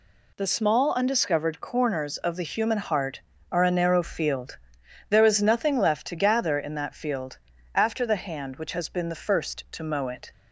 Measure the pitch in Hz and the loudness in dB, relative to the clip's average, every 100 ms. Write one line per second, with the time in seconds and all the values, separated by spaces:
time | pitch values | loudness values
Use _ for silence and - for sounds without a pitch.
0 | _ _ _ - 196 - 208 226 285 254 | _ _ _ -6 -4 0 2 4 2 0
1 | 254 269 - 165 160 160 - 247 247 175 | 0 0 2 2 2 -4 -4 0 2 0
2 | 147 - 175 170 160 - 220 214 - 151 | -4 -4 -4 -4 -6 -2 0 -2 0 0
3 | 135 - _ _ - 180 180 180 180 180 | 0 -6 _ _ -4 2 2 4 4 2
4 | 170 - 151 135 127 - - - - - | 0 -2 0 0 -6 -16 -20 -20 -20 -20
5 | - 214 220 208 208 240 302 277 185 151 | 2 6 6 4 2 2 2 2 2 0
6 | - 160 196 226 180 147 143 151 143 - | -6 0 2 2 0 -2 -2 -6 -6 -6
7 | 156 135 131 - _ - - 190 220 - | -4 -4 -6 -14 _ -20 -4 0 0 0
8 | 240 202 202 151 135 127 - 180 165 180 | -2 0 -2 -8 -8 -8 -6 -6 -4 -4
9 | 170 165 - 190 - - - - 160 147 | -4 -6 0 0 0 -12 -14 -10 -4 -4
10 | 131 123 - _ _ | -4 -8 -14 _ _